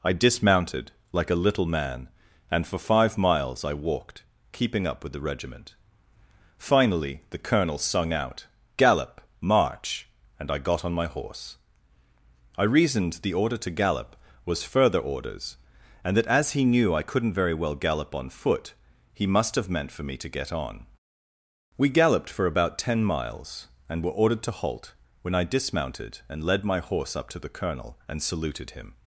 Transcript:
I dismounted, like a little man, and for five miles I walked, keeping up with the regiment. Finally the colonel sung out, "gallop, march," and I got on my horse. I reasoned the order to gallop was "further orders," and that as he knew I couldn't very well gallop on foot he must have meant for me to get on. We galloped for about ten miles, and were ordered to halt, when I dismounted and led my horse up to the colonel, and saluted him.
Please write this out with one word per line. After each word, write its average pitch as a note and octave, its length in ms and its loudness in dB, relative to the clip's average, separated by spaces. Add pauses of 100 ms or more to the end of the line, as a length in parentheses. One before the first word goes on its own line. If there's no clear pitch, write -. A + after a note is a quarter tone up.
I F#2 100 2
dismounted, F#2 760 2 (200)
like F2 180 0
a F2 160 2
little F#2 220 2
man, C2+ 420 -4 (400)
and E2+ 160 0
for F#2 140 -6
five A2 400 2
miles D2 440 0
I D2 120 -4
walked, D2 480 -6 (280)
keeping G#2+ 360 -2
up C2+ 160 -6
with C#2 100 -8
the C#2+ 60 -8
regiment. C#2 560 -8 (840)
Finally F2 720 2
the - 80 -10
colonel F2 400 0
sung E2 340 0
out, C#2 360 -4 (300)
"gallop, G#2 440 4 (180)
march," F2+ 680 0 (300)
and D#2 100 -6
I D2 80 -2
got E2 260 0
on F2 100 -2
my E2+ 120 0
horse. - 520 -12 (1000)
I G2 60 2
reasoned A#2 580 2
the F#2+ 120 -2
order A2 240 0
to - 120 -6
gallop E2 460 -2 (280)
was F2 200 -4
"further B2 340 4
orders," B1+ 580 -6 (480)
and F#2+ 120 2
that A2+ 100 4
as C#3+ 260 2
he C#3 120 2
knew A#2+ 280 4
I D#2 120 0
couldn't A#2 300 0
very F2 200 2
well D#2 220 -2
gallop D#2 360 -2
on C2 160 -6
foot - 460 -2 (400)
he G2 140 0
must G#2 260 2
have F#2+ 160 -2
meant D2+ 220 -4
for - 100 -12
me C#2 140 -6
to E2 120 -12
get C#2+ 240 -6
on. C2 340 -6 (920)
We C#3 120 4
galloped C#3+ 400 4
for F#2+ 160 0
about E2+ 320 0
ten A2+ 260 0
miles, B1 640 -4 (200)
and E2 160 -4
were F2 140 -2
ordered A2 260 4
to A#2 80 -4
halt, - 420 -6 (280)
when F2+ 140 -2
I F2+ 80 2
dismounted D2 840 -4
and D#2 140 -8
led F#2+ 220 2
my G2 160 0
horse E2 360 -4
up C#2+ 140 -6
to E2+ 100 -10
the C#2 100 -10
colonel, C2 580 -6
and D#2 120 -6
saluted D#2+ 520 -6
him. G#1+ 240 -16 (180)